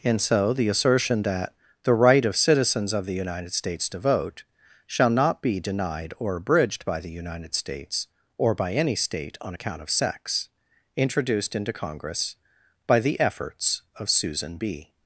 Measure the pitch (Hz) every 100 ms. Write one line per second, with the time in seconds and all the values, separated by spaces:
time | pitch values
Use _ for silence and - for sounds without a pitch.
0 | 123 110 - 110 101 131 107 101 135 127
1 | - 113 104 92 92 _ _ _ - 113
2 | 123 135 117 - - 143 123 113 101 107
3 | 95 92 92 87 87 - 95 85 - 90
4 | 123 113 80 - - _ _ _ _ -
5 | 123 117 151 - 131 95 98 98 90 80
6 | 80 - 110 90 87 165 117 - - 82
7 | 85 85 85 82 80 - - 69 69 -
8 | - _ _ - 120 104 90 113 160 107
9 | - 82 76 - - 87 - 80 76 -
10 | 120 - - - - _ _ _ _ -
11 | 135 - 127 107 - 107 104 - 85 76
12 | 76 87 - - _ _ _ _ - 120
13 | 123 - 131 - - - - - _ -
14 | 104 - 90 76 80 85 110 76 78 _